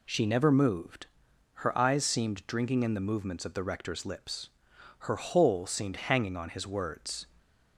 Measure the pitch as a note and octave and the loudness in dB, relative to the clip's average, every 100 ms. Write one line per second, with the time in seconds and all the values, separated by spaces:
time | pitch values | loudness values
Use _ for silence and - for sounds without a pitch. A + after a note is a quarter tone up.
0 | - - G#2+ A#2+ D3+ C#3 C#3 F2 - - | -6 -2 2 4 6 6 4 0 -6 -16
1 | - _ _ _ _ - A#2+ A#2+ B2+ C#3+ | -20 _ _ _ _ -2 -2 2 2 2
2 | C#3+ - A2+ G2+ - A#2 A#2+ C3 A#2 G#2 | 0 0 0 -4 -4 -2 0 2 2 0
3 | G2 A2 G2 E2+ G2 - F#2 F2 - E2 | 0 -2 -2 -6 -6 -4 -4 -6 -6 -6
4 | F#2+ E2+ - - - _ _ - - - | -6 -10 -8 -10 -12 _ _ -20 -20 -12
5 | - G#2+ - F3+ D3+ F#2 F2+ - G2+ F2+ | -4 -4 2 6 6 4 -4 -6 -4 -6
6 | - C3 G2+ F2+ E2 F#2+ F#2 G2 E2+ - | 0 2 2 -4 -8 -8 -6 -4 -4 -8
7 | - - - _ _ _ _ | -10 -12 -14 _ _ _ _